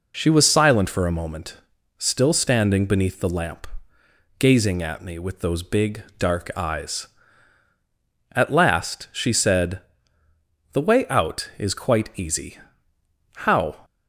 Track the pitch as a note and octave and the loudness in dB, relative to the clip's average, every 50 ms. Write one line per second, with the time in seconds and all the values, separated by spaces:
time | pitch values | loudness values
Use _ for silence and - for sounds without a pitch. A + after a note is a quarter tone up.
0 | _ _ - - - D#3 D#3+ D3+ C#3+ - - D#3 D3+ D3+ B2+ G#2+ F#2 - - G2 | _ _ -12 0 0 4 4 6 4 4 4 4 4 6 4 4 2 0 0 -2
1 | F2+ F2 E2+ E2 E2 D#2 D#2 D#2 E2+ - - - _ _ _ _ _ _ _ _ | 0 0 -2 -4 -6 -8 -10 -12 -14 -16 -20 -20 _ _ _ _ _ _ _ _
2 | - - - - B2+ D3 E3+ - - - B2+ A#2 G#2 G2+ G2 F#2+ G2 F#2+ G#2 F#2+ | -6 -4 0 2 2 2 2 0 0 2 2 2 4 4 2 2 2 2 2 2
3 | F#2+ F#2 - - - F#2 F2 F2 E2+ D#2+ - - - - - - - _ _ _ | 2 -2 -2 -2 -4 -2 -2 -4 -6 -6 -10 -12 -12 -10 -10 -12 -12 _ _ _
4 | _ _ _ _ _ _ _ _ - C3 C3 A#2+ G#2 G#2 F2+ F2+ E2+ D#2 D#2 - | _ _ _ _ _ _ _ _ 4 4 4 4 4 2 0 -2 -4 -6 -8 -10
5 | F2 F#2+ E2+ E2 F2 F#2 - _ - F2 F2 E2+ F2 - - G#2 G#2+ G#2+ G#2 A2 | -12 -12 -12 -8 -8 -10 -8 _ -4 -2 -2 -4 -4 -2 0 0 0 0 -4 -10
6 | - - _ _ - F2 F2 F2 - - - G2 F2 D#2+ D#2+ D2+ D2 - - - | -16 -18 _ _ -2 -2 -2 -2 -6 -8 -8 -6 -6 -4 -6 -8 -8 -10 -10 -12
7 | - _ _ _ _ _ _ _ _ _ _ _ _ _ _ _ _ _ _ _ | -12 _ _ _ _ _ _ _ _ _ _ _ _ _ _ _ _ _ _ _
8 | _ _ _ _ _ _ _ A#2+ B2 - C3 D#3+ F3+ C3+ E2+ E2+ - - - _ | _ _ _ _ _ _ _ -2 0 2 2 2 4 4 2 0 -2 -6 -12 _
9 | - - - - - A#2+ A2+ - - G#2+ F#2+ F2+ F2+ F2 F#2 - _ _ _ _ | -16 -14 -10 -4 -2 -2 0 2 2 2 2 2 2 -2 -4 -10 _ _ _ _
10 | _ _ _ _ _ _ _ _ _ _ _ _ _ _ _ C#3 D3 G3 A3+ C4 | _ _ _ _ _ _ _ _ _ _ _ _ _ _ _ -2 2 4 2 2
11 | C4 - C3+ A#2 E2 D#2+ - - - - - - G#2 G2 - - - - A#2+ A2 | 2 2 0 0 0 0 -4 -10 -12 -12 -10 -6 -6 -4 -4 -4 0 0 2 2
12 | A2 - - - F#2 D#2 - - D2 D#2 - - - _ _ _ _ _ _ _ | 0 -4 -8 -10 -6 -6 -6 -6 -6 -12 -18 -20 -20 _ _ _ _ _ _ _
13 | _ _ _ _ _ _ _ - - A3 G3 B2+ E2+ D2+ - - - _ _ _ | _ _ _ _ _ _ _ -6 0 0 2 2 0 -2 -8 -12 -20 _ _ _
14 | _ | _